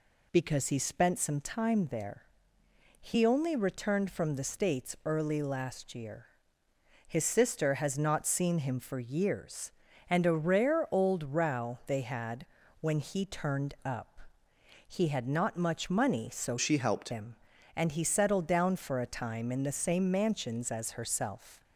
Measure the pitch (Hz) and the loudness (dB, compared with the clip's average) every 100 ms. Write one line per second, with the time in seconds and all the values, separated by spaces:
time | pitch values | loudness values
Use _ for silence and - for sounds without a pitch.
0 | _ _ _ 170 - 143 - 139 - - | _ _ _ 2 4 0 0 -2 -2 2
1 | 180 180 - 147 - - 226 220 160 113 | 2 2 -2 -2 -2 -2 2 2 2 -2
2 | 101 - _ _ _ _ _ _ _ _ | -6 -10 _ _ _ _ _ _ _ _
3 | - 240 226 269 330 294 196 - - 202 | -2 2 4 4 2 2 0 0 0 0
4 | 196 - 156 135 135 - 202 131 - - | 0 0 -2 0 -4 0 0 0 -4 -8
5 | 156 156 156 151 143 135 131 - - 123 | -2 0 0 0 -2 -4 -6 -8 -14 -12
6 | 110 110 - _ _ _ _ _ _ - | -10 -12 -18 _ _ _ _ _ _ -20
7 | - 165 - - 240 - 143 131 143 131 | -4 -2 2 2 2 2 0 2 -2 0
8 | 151 151 - - 180 170 135 127 - 131 | 2 2 0 0 2 2 0 -4 -4 -8
9 | 117 147 196 110 - - - _ _ - | -4 -2 0 -2 -6 -12 -12 _ _ -20
10 | - 180 175 160 160 190 254 330 294 190 | 0 2 4 2 4 4 4 2 2 2
11 | 190 185 147 151 165 123 117 123 - 139 | 2 2 -2 0 2 0 -4 -6 -2 -2
12 | 120 123 113 120 165 _ - _ 156 156 | -2 -4 -4 -8 -12 _ -20 _ 0 0
13 | 139 196 196 - 151 139 139 - 135 117 | 0 -4 -4 -4 -2 -2 -2 -4 -6 -6
14 | - - - _ _ _ _ - - - | -8 -18 -20 _ _ _ _ -20 -14 -2
15 | 165 139 120 151 185 170 170 165 - 185 | 0 0 0 0 0 0 -2 -2 0 2
16 | 269 131 110 - - 120 - 151 117 98 | 2 2 -4 -6 -4 -2 2 2 4 0
17 | - 117 107 113 - _ - - 165 147 | -2 -8 -10 -16 -20 _ -12 -2 0 0
18 | 156 - 202 196 160 175 180 185 - 131 | 0 2 4 2 2 4 4 0 -2 -2
19 | 120 - 120 113 117 127 139 - - 175 | -2 -4 -4 -2 -2 0 -2 -2 0 2
20 | 190 185 220 208 247 233 - 220 - - | 2 2 2 0 -4 -4 -4 -4 -6 -6
21 | - - 113 101 - - _ | -4 -2 -2 -6 -16 -20 _